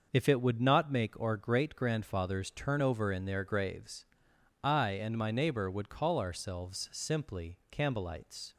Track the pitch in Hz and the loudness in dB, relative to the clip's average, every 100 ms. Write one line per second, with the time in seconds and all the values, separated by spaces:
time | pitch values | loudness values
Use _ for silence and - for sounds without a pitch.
0 | _ 131 - 131 123 113 131 147 156 131 | _ 2 4 4 4 4 6 6 4 0
1 | 110 - 113 110 - 120 156 - 123 110 | 0 -2 -2 -2 2 2 2 0 0 0
2 | 101 98 92 95 92 - - 143 135 113 | 0 -2 0 -2 -4 -6 -2 2 2 2
3 | 104 92 95 95 95 104 95 - - - | 0 0 -2 -4 0 0 0 -4 -14 -16
4 | - _ _ _ _ _ 143 151 113 98 | -18 _ _ _ _ _ 0 2 2 0
5 | 110 113 110 117 160 120 95 98 101 - | -2 -2 0 0 0 0 -2 -2 -6 -2
6 | 156 165 92 82 - 90 90 95 - - | 0 0 -2 -4 -8 -6 -8 -8 -10 -8
7 | - 156 143 95 85 90 _ - 147 113 | -4 -4 -4 -8 -8 -14 _ -2 0 0
8 | 87 78 - - - | -4 -8 -12 -14 -14